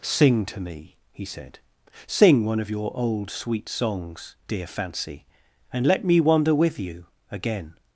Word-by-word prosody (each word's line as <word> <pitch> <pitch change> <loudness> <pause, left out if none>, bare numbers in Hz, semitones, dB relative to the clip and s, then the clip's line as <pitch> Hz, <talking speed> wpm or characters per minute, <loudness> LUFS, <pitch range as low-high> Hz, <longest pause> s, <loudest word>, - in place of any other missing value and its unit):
Sing 120 -9 +4
to 105 - -9
me," 85 -4 -11 0.2
he - - -9
said;" - - -12 0.5
sing 155 - +7
one 110 0 -1
of 110 -1 -5
your 105 0 -4
old 110 -5 -2
sweet 115 +1 -5
songs, 90 -8 -5
dear - - -5
Fancy, - - -7 0.4
and 125 +1 -2
let 185 +6 +3
me 175 -2 +5
wander 160 -1 +4
with 165 -2 +1
you 85 -3 -8 0.2
again." 100 -5 -6
110 Hz, 160 wpm, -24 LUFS, 95-145 Hz, 0.5 s, sing